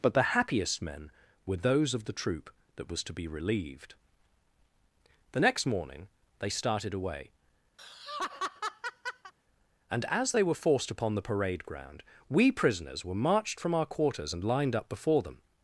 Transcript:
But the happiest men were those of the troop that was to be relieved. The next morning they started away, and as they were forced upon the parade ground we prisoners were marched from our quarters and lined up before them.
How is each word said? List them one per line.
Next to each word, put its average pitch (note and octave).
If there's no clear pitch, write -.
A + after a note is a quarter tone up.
But A#2+
the -
happiest C#3
men D2+
were F#2+
those C3
of A2+
the -
troop E2+
that -
was E2+
to -
be E2+
relieved. D#2
The -
next A#3+
morning E2+
they G2+
started G#2+
away, F2+
and A#2+
as B3
they A3+
were E3+
forced D3
upon G#2+
the G2+
parade G2
ground C#2+
we A3
prisoners E2
were F2+
marched F3
from E3+
our D#3+
quarters B2
and -
lined C3
up C#3
before C#3+
them. C#2